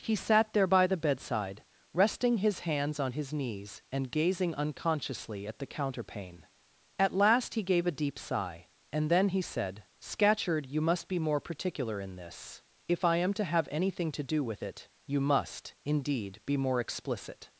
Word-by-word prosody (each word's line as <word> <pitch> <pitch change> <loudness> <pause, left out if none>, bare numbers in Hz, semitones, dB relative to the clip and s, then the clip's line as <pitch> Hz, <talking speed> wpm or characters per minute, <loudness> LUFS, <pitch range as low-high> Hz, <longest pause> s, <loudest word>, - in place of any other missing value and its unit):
He 220 - +1
sat 215 +1 +4
there 200 -3 +5
by 185 0 +6
the 190 +1 +1
bedside, 120 - -2 0.3
resting 220 +6 +3
his 210 -1 +1
hands 150 -2 -1
on 135 -3 -1
his 150 +2 -5
knees 105 -8 -5
and 135 -1 -2
gazing 170 +4 +1
unconsciously 145 -8 -3
at 110 - -8
the 140 - -6
counterpane. 110 - -6 0.5
At 195 0 +3
last 225 +5 +5
he 210 -5 -2
gave 175 -1 +4
a 170 -4 -1
deep 145 -2 -2
sigh, 90 -2 -4 0.3
and 155 0 0
then 185 +4 +6
he 190 -1 +1
said, 100 - -4 0.2
"Scatcherd, 205 -8 +2
you 150 +3 -1
must 170 +3 +1
be 185 - 0
more 155 -3 +1
particular 140 - -4
in 95 -1 -8
this. 85 -2 -12 0.2
If 175 +1 0
I 170 -1 +5
am 180 +3 +2
to 210 +1 -1
have 170 -3 +1
anything 175 0 -1
to 145 - -4
do 150 +1 0
with 110 -4 -5
it, - - -8 0.2
you 140 0 0
must, 140 0 0
indeed, 135 -9 -2
be 140 0 0
more 130 -2 +1
explicit." 120 - -5
150 Hz, 180 wpm, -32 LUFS, 130-180 Hz, 0.5 s, by